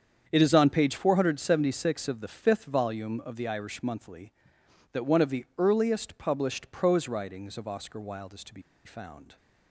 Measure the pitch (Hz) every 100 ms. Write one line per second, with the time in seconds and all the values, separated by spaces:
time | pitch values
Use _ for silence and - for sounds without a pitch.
0 | _ _ _ 156 156 160 143 160 143 -
1 | 190 185 180 147 - 160 147 - 170 156
2 | - 117 107 - 226 220 - 135 120 110
3 | 110 113 - 117 117 107 104 - 123 110
4 | - 85 101 _ _ _ _ _ _ 131
5 | 131 165 143 131 - - 185 220 226 220
6 | - - - 139 135 - - - 180 180
7 | 123 113 98 95 101 117 107 101 - 110
8 | 101 98 95 98 - 107 - _ - -
9 | 92 73 67 - _ _ _